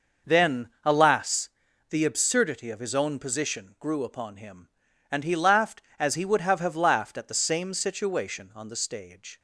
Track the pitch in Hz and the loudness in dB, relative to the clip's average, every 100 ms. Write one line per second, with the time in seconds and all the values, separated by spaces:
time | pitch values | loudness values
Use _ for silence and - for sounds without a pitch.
0 | _ _ - 165 175 123 117 _ 151 147 | _ _ 2 4 4 0 -8 _ 2 6
1 | 151 123 - - - _ _ _ _ 156 | 6 6 0 -6 -6 _ _ _ _ -2
2 | 156 - - 247 190 127 117 107 120 135 | 0 0 0 2 0 -4 -10 -10 -2 -2
3 | 151 139 139 127 147 - 95 _ 147 151 | -2 -4 -6 -4 -4 -6 -12 _ -4 -4
4 | 117 - 110 98 107 92 87 _ _ _ | -4 -8 -12 -12 -18 -18 -20 _ _ _
5 | _ 143 147 175 180 208 220 - _ _ | _ -6 -2 2 4 4 2 -8 _ _
6 | 147 147 190 214 175 185 175 156 170 123 | -2 -2 0 0 2 0 0 2 2 2
7 | 104 - - - - 165 185 185 196 - | -2 -12 -6 -4 0 -2 -2 -4 -4 -4
8 | 202 175 98 - 98 110 110 113 - 113 | -2 -2 -4 -10 -14 -16 -10 -6 -6 -8
9 | 90 90 - - | -12 -18 -20 -18